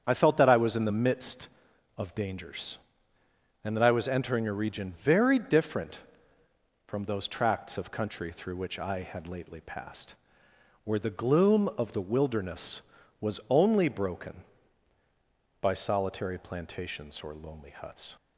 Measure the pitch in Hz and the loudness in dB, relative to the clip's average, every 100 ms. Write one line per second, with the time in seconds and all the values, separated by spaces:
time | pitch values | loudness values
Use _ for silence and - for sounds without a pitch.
0 | - 123 160 151 131 120 117 113 110 107 | 0 4 4 8 8 8 6 2 0 2
1 | 123 127 - - - _ _ _ _ - | 2 0 -4 -6 -10 _ _ _ _ -10
2 | 95 - 98 92 82 - - - _ _ | -8 -4 -6 -6 -10 -12 -12 -14 _ _
3 | _ _ _ _ _ _ 107 110 120 120 | _ _ _ _ _ _ -4 4 6 6
4 | 127 127 127 123 110 101 107 104 95 87 | 2 0 0 0 0 0 -2 -2 -8 -2
5 | 139 180 254 269 190 151 - - - - | 4 4 6 2 4 2 2 -6 -6 -12
6 | - _ _ _ _ _ _ _ _ 104 | -20 _ _ _ _ _ _ _ _ -6
7 | 101 101 - - 117 101 - - 92 - | -4 -4 -4 0 2 2 -4 -8 -8 -6
8 | 104 - 85 - - 90 92 - 90 95 | -6 -6 -10 -8 -8 -6 -6 -6 -6 -6
9 | 87 92 82 90 82 82 - - 65 - | -6 -10 -10 -12 -12 -14 -12 -12 -12 -14
10 | - - _ _ _ _ _ _ - 107 | -16 -18 _ _ _ _ _ _ -4 -2
11 | 110 98 117 151 196 214 202 - 113 107 | -2 -4 2 4 6 4 2 -2 -2 -4
12 | 92 123 143 113 92 80 - - _ - | 0 2 2 0 -4 -8 -10 -10 _ -20
13 | _ _ 107 101 - 135 202 214 165 101 | _ _ -4 -4 2 4 6 4 2 0
14 | 95 87 - 90 - _ _ _ _ _ | -4 -4 -12 -14 -20 _ _ _ _ _
15 | _ _ _ _ _ _ 98 95 - 101 | _ _ _ _ _ _ 0 0 0 0
16 | 95 - 95 90 - 90 80 - 87 - | 0 -4 -6 -6 -8 -10 -8 -8 -8 -10
17 | 76 - 76 78 80 78 71 - - - | -12 -12 -10 -10 -12 -14 -16 -14 -14 -12
18 | - - _ | -16 -18 _